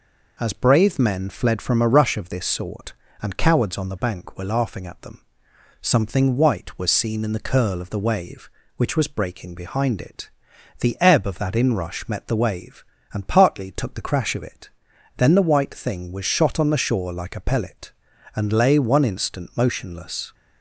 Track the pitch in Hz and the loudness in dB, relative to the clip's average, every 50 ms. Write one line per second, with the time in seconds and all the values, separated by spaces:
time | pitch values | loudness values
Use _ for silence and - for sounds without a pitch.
0 | _ _ _ _ _ _ _ - 120 113 - _ - 127 135 165 190 202 - - | _ _ _ _ _ _ _ -6 -6 -6 -4 _ 4 4 6 6 6 4 2 2
1 | 123 107 98 92 95 98 - - - 120 113 104 - - 123 117 117 117 117 147 | 0 2 2 -2 -4 -6 -6 -2 0 0 0 0 0 0 2 2 4 6 6 4
2 | 135 - - 107 90 - - 90 - - - - 104 87 - - - - - _ | 4 4 -2 -6 -6 -8 -8 -6 -6 -6 -4 -4 -6 -8 -8 -12 -16 -18 -20 _
3 | _ _ _ - - 104 - - - 165 170 143 110 95 - - 95 95 95 98 | _ _ _ -8 -8 -6 -2 2 2 4 4 4 2 0 -2 -6 -6 -6 -6 -4
4 | - 120 101 90 - - - - 95 98 107 120 117 - - 98 92 87 - - | -4 -4 -4 -6 -10 -14 -12 -8 -6 -2 0 -2 -2 -2 -6 -10 -10 -10 -12 -14
5 | - - - - _ _ _ _ _ _ _ _ _ _ _ _ - - - 113 | -16 -18 -18 -18 _ _ _ _ _ _ _ _ _ _ _ _ -4 0 0 0
6 | 107 - - 135 135 135 123 127 160 151 107 90 - - - - 92 - - - | 0 2 2 2 2 2 2 4 4 2 2 0 -6 -14 -8 -6 -2 -2 -2 -2
7 | - 110 110 110 110 110 110 110 - - - 131 120 104 92 90 90 - - 104 | -2 -2 -4 -4 -4 -4 -4 -4 -2 0 2 2 2 2 -2 -4 -6 -6 -6 -2
8 | 98 113 113 95 87 - - - - - _ _ _ _ _ - 123 - - 160 | -2 -2 -2 -2 -6 -10 -14 -18 -18 -20 _ _ _ _ _ -2 -2 0 0 -2
9 | 151 - - - 98 92 90 - - 90 87 87 87 - - 135 139 135 110 87 | -2 0 -2 -4 -4 -4 -4 -10 -14 -12 -10 -10 -12 -6 -2 0 0 0 0 -2
10 | - - - - - - _ _ _ _ _ - - - _ - - 123 - - | -6 -12 -14 -16 -16 -18 _ _ _ _ _ -20 -20 -20 _ -2 -2 -2 0 4
11 | 175 185 165 117 95 104 92 - 101 92 92 117 127 131 117 98 82 80 - - | 4 6 6 4 2 -2 -4 -4 -4 -2 0 2 2 2 2 0 -4 -6 -8 -10
12 | - - 110 107 _ - 117 107 120 113 95 90 - - - - - _ _ _ | -6 -6 -6 -8 _ -4 0 0 0 0 -2 -4 -10 -16 -20 -20 -20 _ _ _
13 | _ _ - 101 98 - - 185 196 170 - - 95 95 - - - - - 110 | _ _ -8 -6 -4 4 6 6 6 6 4 -4 -10 -8 -6 -6 -6 -6 -6 -8
14 | - - 147 135 113 - - 95 - - - _ - - _ _ _ _ _ _ | -4 -2 -2 -2 -2 -2 -6 -6 -8 -10 -16 _ -20 -20 _ _ _ _ _ _
15 | _ _ _ - 123 131 175 196 185 165 151 143 139 - - - - 127 101 90 | _ _ _ 2 4 6 6 6 4 4 2 2 2 -2 -8 -8 -6 -6 -6 -6
16 | 90 87 90 98 95 - - - 165 147 - - 151 147 151 139 - - 120 95 | -8 -8 -8 -6 -4 -4 0 2 0 0 2 0 0 0 0 0 0 -2 -2 -2
17 | 90 90 87 87 87 - - 101 - - 139 127 90 - - _ - - _ _ | -2 -4 -6 -6 -8 -8 -10 -2 0 0 0 0 -2 -6 -12 _ -20 -20 _ _
18 | _ _ _ _ _ - _ 110 107 104 110 110 117 135 147 151 131 110 131 151 | _ _ _ _ _ -10 _ -4 -2 2 2 4 4 4 4 4 4 4 4 4
19 | 143 113 92 95 - - - 92 87 82 _ 117 123 123 - - - 95 87 82 | 4 2 0 -4 -6 -8 -6 -10 -12 -8 _ 0 0 0 0 -2 -10 -10 -12 -12
20 | 87 - - - - - _ _ _ _ _ _ | -12 -10 -10 -10 -10 -12 _ _ _ _ _ _